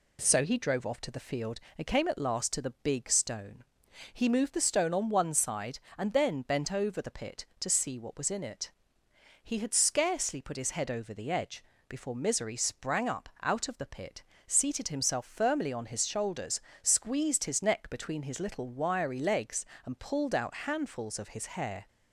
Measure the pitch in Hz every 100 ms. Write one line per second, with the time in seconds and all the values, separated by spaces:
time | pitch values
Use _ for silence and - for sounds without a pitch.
0 | _ - - 143 147 247 - 127 113 117
1 | - 120 - 127 113 - - - 156 254
2 | 339 - 135 117 - - 131 - 147 131
3 | - - - 113 101 123 - _ _ -
4 | - - 240 247 277 339 - 208 165 175
5 | 220 202 170 151 - 107 107 - - -
6 | 202 269 285 143 127 143 147 196 208 185
7 | 135 - 104 - - _ - - - 127
8 | 113 - 143 202 131 101 - _ _ _
9 | _ _ - - - 226 233 - - -
10 | 330 370 - 139 - 135 131 - 135 120
11 | 110 107 113 175 98 - _ _ _ 127
12 | - 120 180 233 113 117 - - 131 170
13 | 247 123 - - 127 220 - - - -
14 | 95 - - - - - 277 - 233 143
15 | - 127 - - 226 294 160 120 117 113
16 | - 208 208 170 85 - - - - -
17 | 208 277 311 285 - 135 202 - - 127
18 | - 156 139 131 196 - 127 127 160 185
19 | 151 127 165 196 110 - - - - 127
20 | - 285 285 156 117 - - 311 285 -
21 | 110 - 104 220 - - 127 95 - _
22 | _